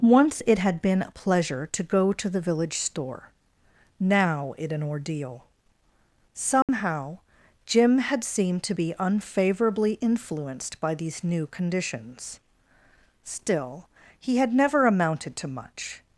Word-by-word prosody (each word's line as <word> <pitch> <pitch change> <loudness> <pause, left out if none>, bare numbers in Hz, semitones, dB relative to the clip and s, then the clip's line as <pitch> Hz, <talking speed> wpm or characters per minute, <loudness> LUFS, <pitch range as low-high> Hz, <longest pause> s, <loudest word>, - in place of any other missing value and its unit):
Once 265 +5 +7
it 225 -1 +7
had 185 -3 0
been 190 0 +2
a - - -12
pleasure 165 -7 0
to 195 - -3
go 190 +2 +3
to 205 - -3
the 195 -1 -2
village 165 -2 -2
store; 145 -6 -5 0.7
now 185 -8 +2
it 160 +2 -6
an 155 -1 -3
ordeal. 145 -4 -6 0.9
Somehow 185 - 0 0.5
Jim 240 +3 +6
had 265 -1 -1
seemed 180 -6 -1
to 210 - -1
be 170 -4 -2
unfavorably 205 +2 +1
influenced 160 - -3
by 160 0 -2
these 160 +2 -7
new 170 -3 -1
conditions. 145 -10 -5 0.9
Still, 130 +8 -4 0.3
he 255 -1 -1
had 260 -2 +2
never 280 0 +5
amounted 160 - +1
to 165 - -7
much. 125 -3 -10
180 Hz, 130 wpm, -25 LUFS, 155-215 Hz, 0.9 s, Once